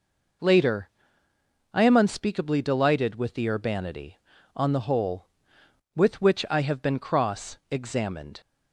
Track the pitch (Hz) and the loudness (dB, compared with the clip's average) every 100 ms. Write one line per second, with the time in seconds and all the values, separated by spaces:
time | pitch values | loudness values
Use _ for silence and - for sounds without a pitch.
0 | _ _ _ _ 180 185 143 104 98 _ | _ _ _ _ 4 4 4 -2 -8 _
1 | _ _ _ _ _ _ _ - 233 240 | _ _ _ _ _ _ _ 2 4 6
2 | 208 - 208 196 151 151 139 131 139 151 | 4 0 -4 -4 -2 -2 0 2 4 2
3 | 120 110 120 - 113 107 110 101 92 73 | 0 -2 -6 -2 -2 -2 -2 -4 -6 -10
4 | 71 _ _ _ _ - 139 139 120 127 | -14 _ _ _ _ -4 0 0 0 0
5 | 98 92 _ _ _ _ _ _ _ 151 | 0 -6 _ _ _ _ _ _ _ 0
6 | 208 - 196 190 - 151 143 135 139 135 | 0 4 0 0 -2 -2 -2 -2 -2 -4
7 | - 151 113 101 - - _ 135 123 127 | -2 0 0 -4 -12 -18 _ -8 -4 -4
8 | 104 85 73 - _ _ _ | -4 -6 -12 -18 _ _ _